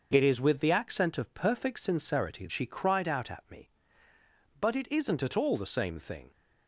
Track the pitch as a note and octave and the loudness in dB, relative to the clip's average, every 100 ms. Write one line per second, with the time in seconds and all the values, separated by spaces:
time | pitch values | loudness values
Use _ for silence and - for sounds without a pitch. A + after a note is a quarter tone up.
0 | _ C#3 C#3 B2 C#3+ C3+ D#3 F#3 B3 - | _ 4 6 4 2 4 2 2 0 0
1 | F3 D3+ A#2+ - G3 A#3+ C4 A#3+ - E3 | 0 0 -8 -2 0 0 -4 -2 -2 -2
2 | - C#3+ E2+ - F#2 - B2+ - F#3+ F#3+ | 0 0 -2 -6 -8 -6 -6 -2 0 2
3 | D#3+ C#3 A#2 - _ - - _ _ _ | 0 -4 -4 -12 _ -20 -20 _ _ _
4 | _ _ _ _ _ _ G#3+ B3 B3 D4+ | _ _ _ _ _ _ -2 -2 -2 -2
5 | C#4+ D#3 C3 G#3 D4 C#3 F#2 - F#2+ E2 | 0 -2 0 0 0 -2 -2 -2 -2 -6
6 | - D2+ C2 _ _ _ | -10 -14 -14 _ _ _